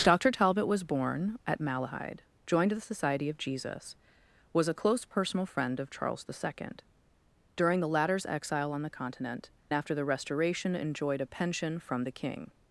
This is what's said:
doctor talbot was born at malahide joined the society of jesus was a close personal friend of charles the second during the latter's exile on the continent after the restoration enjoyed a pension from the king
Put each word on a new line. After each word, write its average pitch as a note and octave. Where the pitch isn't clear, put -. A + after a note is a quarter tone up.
doctor F3+
talbot G3
was G3
born D3
at -
malahide C3
joined F3+
the G#3+
society C#3+
of D#3
jesus -
was D#3+
a E3
close A3
personal F#3+
friend C3
of C3+
charles -
the -
second -
during F3
the D#3+
latter's E3+
exile D3
on C#3+
the D3+
continent B2+
after D3
the C#3+
restoration E3
enjoyed C#3+
a C3+
pension E3
from B2+
the C3
king -